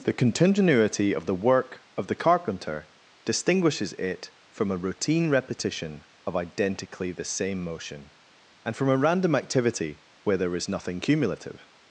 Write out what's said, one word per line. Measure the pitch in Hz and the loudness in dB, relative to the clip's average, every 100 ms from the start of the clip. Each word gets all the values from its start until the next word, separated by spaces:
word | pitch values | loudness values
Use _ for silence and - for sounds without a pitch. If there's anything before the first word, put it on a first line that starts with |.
The | - | -2
continuity | - 123 - 175 202 185 127 107 - 101 | 2 2 4 4 4 4 6 4 2 0
of | 73 - | 0 -2
the | |
work | 92 113 131 - - _ | 0 4 2 2 -14 _
of | - 95 | -8 -4
the | |
carpenter | 107 165 175 175 95 - 78 - _ _ _ | 0 2 2 0 -6 -6 -8 -10 _ _ _
distinguishes | - 110 - 185 165 143 98 | -4 -2 2 2 2 0 -6
it | - 92 85 - _ _ | -4 -4 -4 -10 _ _
from | - 101 | -6 -4
a | 92 | -2
routine | 92 - - 160 165 | -4 -4 -2 0 2
repetition | 135 - 117 101 - 82 76 - _ | 0 0 -6 -4 -6 -10 -12 -18 _
of | - | -4
identically | 87 85 - 98 95 - - 90 | -4 -6 -2 -2 -2 -10 -8 -6
the | 85 | -6
same | 85 - 98 95 | -8 -4 -4 -4
motion, | 87 80 - 73 71 _ _ _ _ _ | -6 -10 -12 -14 -18 _ _ _ _ _
and | 113 | -8
from | 113 135 | -2 2
a | 135 | 4
random | 147 180 180 | 4 2 2
activity | 139 - 135 120 - 78 73 _ _ | 2 2 2 2 0 -6 -8 _ _
where | - 92 | 0 0
there | 90 | 0
is | 87 92 | -2 -4
nothing | 95 - 90 | -6 -6 -4
cumulative. | - 156 117 78 - - - _ _ | 0 2 2 -2 -10 -16 -20 _ _